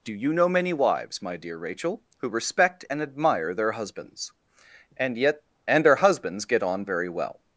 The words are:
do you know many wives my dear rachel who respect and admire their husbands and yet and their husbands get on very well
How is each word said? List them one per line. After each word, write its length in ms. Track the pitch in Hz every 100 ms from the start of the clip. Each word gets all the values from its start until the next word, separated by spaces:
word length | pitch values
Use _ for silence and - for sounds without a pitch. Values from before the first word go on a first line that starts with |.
do 100 | -
you 200 | 101 135
know 160 | 165 175
many 240 | 180 180
wives 480 | 156 120 76 58 -
my 160 | 92 87
dear 200 | 82 82
rachel 440 | 82 85 165 220 _ _
who 120 | 127
respect 560 | 113 - - 185 185 -
and 140 | 147
admire 520 | 151 135 160 104 80
their 180 | 92 110
husbands 600 | 110 101 - - - - _ _ _ - - _ -
and 220 | 131 117
yet 240 | 139 151 _ _ -
and 180 | 147
their 120 | 151 131
husbands 500 | 196 156 87 95 -
get 160 | 117
on 220 | 95 95
very 240 | 101 87 90
well 340 | 85 65 - _